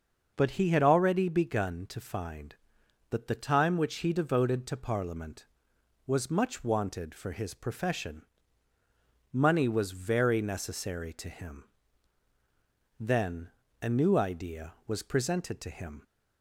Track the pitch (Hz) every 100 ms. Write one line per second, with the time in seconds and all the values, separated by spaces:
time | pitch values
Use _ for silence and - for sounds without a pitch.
0 | _ _ _ - 139 - 185 165 143 170
1 | 185 185 185 165 156 117 95 87 95 -
2 | - 104 85 78 73 - _ _ _ _
3 | _ 117 - 113 - 143 160 175 151 -
4 | 170 170 156 127 127 127 127 131 - 107
5 | 90 82 80 - _ _ _ _ _ _
6 | - 135 127 165 254 - 120 110 101 -
7 | 80 - 98 87 101 - 127 - 180 170
8 | 85 78 _ _ _ _ _ _ _ _
9 | _ _ _ 127 151 165 127 110 95 92
10 | 92 117 123 113 107 95 - - 104 87
11 | 82 - 85 - 90 71 - _ _ _
12 | _ _ _ _ _ _ _ _ _ _
13 | 110 123 95 85 85 _ _ _ 117 120
14 | 170 180 98 87 87 80 78 - - 107
15 | - 139 127 175 - - - - 85 73
16 | _ _ _ _